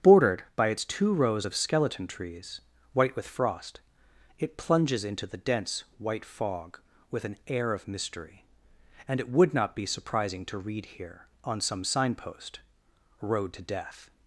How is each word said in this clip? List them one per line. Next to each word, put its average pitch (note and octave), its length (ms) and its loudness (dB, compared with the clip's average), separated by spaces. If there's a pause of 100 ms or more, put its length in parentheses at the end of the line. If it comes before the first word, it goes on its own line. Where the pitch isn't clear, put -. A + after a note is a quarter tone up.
Bordered D#3 400 10 (120)
by A2 140 4
its A2 140 -2
two G#3 300 0
rows A2+ 320 2
of G2+ 120 -6
skeleton C#3+ 520 0
trees, F2 540 -12 (320)
white C3 240 2
with G#2+ 100 -8
frost, - 540 -4 (560)
it - 180 -6
plunges D3 480 2
into G#2 240 -6
the - 100 -12
dense A2 460 -4 (140)
white A2 260 -4
fog F2+ 560 -8 (320)
with A#2 140 -6
an G2+ 120 -8 (120)
air A#2+ 240 -2
of G2 140 -8
mystery, F#2+ 580 -12 (640)
and C3+ 100 -2
it A#2+ 100 -6
would D3 240 4
not A2+ 220 -2
be G#2 100 -6
surprising F#2+ 600 -4
to G#2 120 -10
read G#2 280 -8
here, F2 420 -18 (160)
on A2 160 -4
some F#2+ 240 -4
signpost, - 800 -4 (600)
"Road G2+ 320 -2
to - 80 -16
Death." - 500 -10 (140)